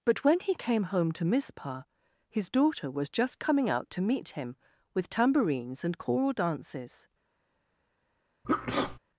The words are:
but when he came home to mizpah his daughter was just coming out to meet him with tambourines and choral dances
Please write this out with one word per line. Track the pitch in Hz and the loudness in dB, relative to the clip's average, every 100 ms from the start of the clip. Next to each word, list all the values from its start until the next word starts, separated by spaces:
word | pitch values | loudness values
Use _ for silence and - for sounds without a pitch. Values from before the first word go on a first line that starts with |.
but | - - | 2 4
when | 277 349 | 4 4
he | - | 2
came | 370 - 226 180 | -2 0 0 2
home | 190 165 | 0 0
to | 160 | 0
mizpah | 170 262 - - 143 131 - _ _ _ _ | 0 0 -2 -12 -10 -10 -14 _ _ _ _
his | 214 185 | -6 0
daughter | 254 302 302 135 | 4 2 2 -4
was | 143 143 | -4 -2
just | - 254 - | 0 -2 -2
coming | - 285 240 | 2 2 4
out | 123 - | 0 -2
to | - | -2
meet | 196 269 - | 0 0 -2
him | - 120 123 _ _ _ | -8 -8 -10 _ _ _
with | 185 180 | -4 -2
tambourines | - 247 277 196 135 120 131 | 2 4 4 2 0 -4 -4
and | 175 170 | -4 -2
choral | - 240 269 | 0 0 0
dances | 233 175 151 - 143 123 - - _ _ _ _ _ _ _ _ _ _ _ _ _ - - - - - - _ | 0 -2 -2 -8 -10 -12 -16 -20 _ _ _ _ _ _ _ _ _ _ _ _ _ -2 -2 0 -2 -4 -8 _